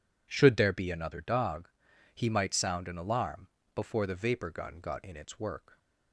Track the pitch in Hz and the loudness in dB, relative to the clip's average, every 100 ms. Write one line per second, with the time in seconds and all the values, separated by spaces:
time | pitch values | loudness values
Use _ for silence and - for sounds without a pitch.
0 | _ _ _ - 143 113 104 95 90 82 | _ _ _ 8 8 8 2 2 -4 -4
1 | 80 85 82 120 110 80 - _ _ - | -6 -8 -2 -2 -2 -6 -12 _ _ -20
2 | - - 117 107 95 - 98 90 90 85 | -20 -2 0 2 2 0 0 -2 -4 -8
3 | 90 120 92 78 92 _ _ - 104 113 | -2 0 0 -6 -16 _ _ -8 -2 0
4 | 98 90 117 123 85 - - 80 87 71 | 0 0 0 0 -4 -8 -10 -8 -8 -8
5 | 95 76 76 - 107 71 - - _ _ | -8 -14 -14 -8 -8 -8 -14 -20 _ _
6 | _ | _